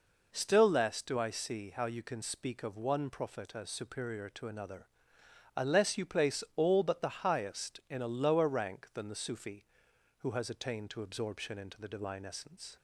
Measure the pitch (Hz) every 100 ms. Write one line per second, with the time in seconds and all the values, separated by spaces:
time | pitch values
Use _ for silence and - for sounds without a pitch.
0 | _ _ _ - - 202 220 143 110 -
1 | - 127 113 - - 113 101 127 120 117
2 | - 117 - - 131 117 117 101 120 143
3 | 143 - 123 - 98 117 101 - 117 -
4 | 123 110 101 - 117 107 95 92 - _
5 | _ _ - - - - 135 180 202 -
6 | 180 175 147 - - - 165 190 175 170
7 | 147 - 190 147 98 - - - _ 135
8 | 120 120 147 160 156 131 98 98 - -
9 | 104 104 - 117 110 101 _ _ _ _
10 | _ _ 135 117 117 117 131 110 104 -
11 | 101 - 110 98 - 101 98 - 104 107
12 | 98 95 98 - - 175 - -